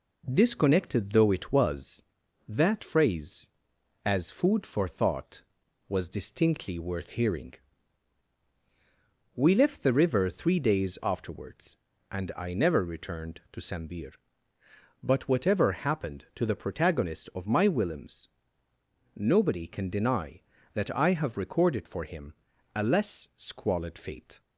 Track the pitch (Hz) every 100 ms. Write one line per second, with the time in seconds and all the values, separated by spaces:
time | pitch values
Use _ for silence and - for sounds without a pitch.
0 | _ _ - 135 240 - 143 160 - 123
1 | 101 110 107 92 - 139 98 71 65 -
2 | _ _ _ _ - 107 175 214 - 160
3 | 143 85 76 - - _ _ _ _ _
4 | 104 98 - - 180 220 - - 92 -
5 | 104 69 - - _ _ _ _ _ 98
6 | 87 104 - - 165 156 - 87 85 87
7 | 82 - 117 80 64 - _ _ _ _
8 | _ _ _ _ _ _ _ _ _ _
9 | _ _ _ - 147 196 285 - 135 123
10 | 170 113 92 - 165 180 123 98 95 -
11 | 104 92 - 78 67 - - - _ _
12 | _ 98 95 - 90 90 160 147 87 82
13 | - 82 80 80 _ - - 87 80 85
14 | 71 _ _ _ _ _ _ - _ _
15 | 123 131 - 127 185 196 117 90 139 151
16 | 80 71 - - 110 104 104 - 175 151
17 | 90 80 - - 92 135 202 143 90 76
18 | - - - _ _ _ _ _ _ _
19 | _ - 104 190 175 90 85 - 95 101
20 | 113 117 76 80 _ _ _ 110 101 -
21 | 160 170 147 107 90 - 175 131 - 90
22 | 78 78 73 - _ _ _ 107 107 180
23 | 214 - - _ - - 110 87 82 -
24 | - 65 _ - _